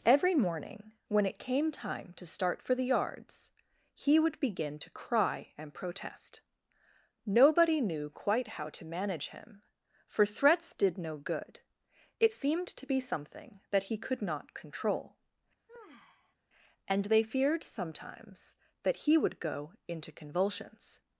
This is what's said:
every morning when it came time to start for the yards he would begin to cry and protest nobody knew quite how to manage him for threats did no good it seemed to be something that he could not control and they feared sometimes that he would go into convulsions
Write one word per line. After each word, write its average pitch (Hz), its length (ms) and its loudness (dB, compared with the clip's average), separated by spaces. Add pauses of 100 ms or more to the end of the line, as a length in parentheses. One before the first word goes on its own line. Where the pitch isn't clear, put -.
every 285 280 6
morning 190 600 -2 (160)
when 208 180 4
it - 100 -4
came 294 340 0
time 170 420 -8
to - 120 -12
start - 380 -2
for 254 100 0
the 254 120 0
yards - 640 -2 (420)
he 294 240 4
would 320 220 2
begin 151 400 -2
to - 140 -12
cry 143 680 0
and 151 180 -10
protest - 640 -8 (880)
nobody 311 540 6
knew 156 280 -2
quite - 500 -2
how 156 100 -6
to - 160 -12
manage 170 460 -4
him - 300 -16 (460)
for - 180 4
threats 285 480 4
did 185 240 2
no 160 200 -6
good - 420 -6 (600)
it 226 100 6
seemed 330 380 0
to - 180 -10
be 262 140 2
something - 580 -8 (120)
that 196 140 2
he 220 120 -4
could 220 240 -4
not 175 320 -6
control - 640 -4 (1700)
and 196 180 0
they 220 160 4
feared 262 420 0
sometimes - 880 -8 (280)
that - 260 0
he 311 100 6
would 226 200 0
go 151 360 -6 (120)
into 160 260 -8
convulsions - 920 -4 (180)